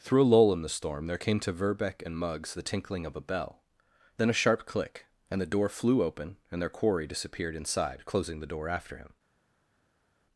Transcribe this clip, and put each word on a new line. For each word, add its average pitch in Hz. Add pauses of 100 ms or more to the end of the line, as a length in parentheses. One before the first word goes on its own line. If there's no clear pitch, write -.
Through 135
a -
lull 113
in 85
the 78
storm 76
there 87
came 107
to 101
Verbeck 98
and 82
Muggs 80
the 87
tinkling 92
of 78
a 73
bell, 87 (520)
then 113
a 113
sharp 113
click, - (240)
and 95
the 90
door 101
flew 117
open 82 (140)
and 87
their 85
quarry 90
disappeared 80
inside, 78
closing 85
the 78
door 78
after 85
him. - (1200)